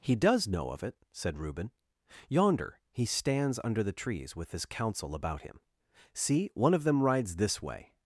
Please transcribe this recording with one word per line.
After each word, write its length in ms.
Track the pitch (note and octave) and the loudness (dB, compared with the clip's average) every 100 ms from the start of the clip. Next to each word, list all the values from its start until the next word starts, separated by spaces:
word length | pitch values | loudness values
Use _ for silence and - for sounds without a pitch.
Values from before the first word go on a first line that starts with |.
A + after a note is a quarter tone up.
'He 140 | - | 2
does 320 | A#2 F#3+ B3 A#2 | 4 4 4 2
know 240 | F2+ B1+ | -2 -2
of 100 | C2+ | -6
it,' 160 | G#2+ - _ | -8 -8 _
said 260 | - F2+ D2+ | -6 -6 -4
Reuben. 340 | D2+ D2 G#2 _ _ _ _ - - | -6 -6 -8 _ _ _ _ -20 -2
'Yonder 520 | C#3+ G3+ E3+ - _ _ | 4 4 2 -2 _ _
he 140 | - | -4
stands 540 | A#2+ - - C#3 C#3+ A#2+ | -2 0 0 0 0 -2
under 200 | A#2 A2 | -2 0
the 100 | G2+ | 0
trees 420 | F#2 - F2+ C2+ | -2 -6 -6 -8
with 160 | E2 E2+ | -10 -8
his 140 | E2+ | -8
council 500 | - - A2+ G2+ D2 | -8 -4 -4 -4 -6
about 280 | D2+ D#2+ D2+ | -6 -4 -6
him. 180 | - - _ _ _ _ _ | -10 -18 _ _ _ _ _
See, 360 | - - C#3+ G3+ | -6 2 2 0
one 180 | - C3 | 2 4
of 100 | F3 | 4
them 200 | D3+ C#3+ | 4 4
rides 320 | C3+ C3 A2 | 4 2 0
this 260 | E2+ G2+ - | 0 0 0
way! 320 | D2+ A1+ - _ | -6 -10 -14 _